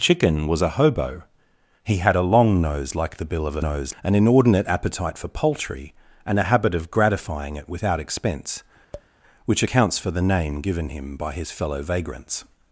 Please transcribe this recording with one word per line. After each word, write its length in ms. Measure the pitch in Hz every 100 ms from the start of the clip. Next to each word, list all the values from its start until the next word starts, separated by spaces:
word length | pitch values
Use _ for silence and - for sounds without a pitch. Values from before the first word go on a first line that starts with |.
Chicken 460 | - 175 98 76 76
was 160 | 80
a 60 | 85
"hobo." 520 | - 151 113 65 64 - _ _ _ _ _
He 140 | - 98
had 180 | 98
a 80 | 90
long 360 | 90 117 113 92
nose 360 | 80 73 67
like 220 | 82 80 -
the 80 |
bill 200 | 76 80
of 100 | 76
a 60 | 73
nose, 360 | 76 73 67 -
an 140 | 95
inordinate 500 | 101 107 131 120 95 104
appetite 480 | 90 95 - 85 -
for 100 | 85
poultry, 680 | - 156 143 - 67 71 _ _ _
and 140 | - 104
a 80 | 90
habit 260 | 120 107
of 160 | 87 80
gratifying 680 | 110 107 98 - 76 71 73
it 100 | 76
without 320 | 85 101 82
expense, 640 | 73 - 113 73 - - _ _ _ - _ _ _ _ -
which 180 | 104
accounts 360 | 110 131 104 -
for 140 | 98
the 100 | 87
name 380 | 92 95 78 73
given 300 | 90 82 76
him 260 | 73 69
by 160 | 69 76
his 200 | 80 78
fellow 300 | - 80 71
vagrants. 600 | 76 90 80 65 - - - _ _